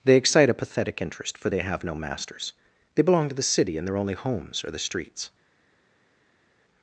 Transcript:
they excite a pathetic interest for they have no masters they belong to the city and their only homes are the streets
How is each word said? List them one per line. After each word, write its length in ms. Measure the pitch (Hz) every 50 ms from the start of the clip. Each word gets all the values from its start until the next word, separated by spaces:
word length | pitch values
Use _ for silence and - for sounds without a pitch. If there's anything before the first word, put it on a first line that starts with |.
| _
they 120 | 131 131
excite 340 | 131 - - - 165 143 123
a 60 | 110
pathetic 440 | - - - - 123 101 104 - -
interest 380 | 95 80 - - - - -
for 140 | - - 107
they 100 | 101 90
have 240 | 87 92 87 - -
no 100 | 87 78
masters 600 | 76 78 69 69 - - - - - - - _ _ _ _ _ _ _ _ _
they 60 | -
belong 260 | 151 170 180 170 151
to 80 | 143 127
the 60 | 135
city 360 | 127 - - - 143 92 80
and 80 | 78 85
their 120 | 95 98
only 160 | 101 101 98 92
homes 500 | - - 131 127 90 71 - - - -
are 80 | 78
the 80 | 78 76
streets 500 | - - - 92 76 - _ - - - _ _ _ _ _ _ _ _ _ _ _ _ _ _ _ _ _ _ _ _ _ _ _ _ _ _ _ _ _ _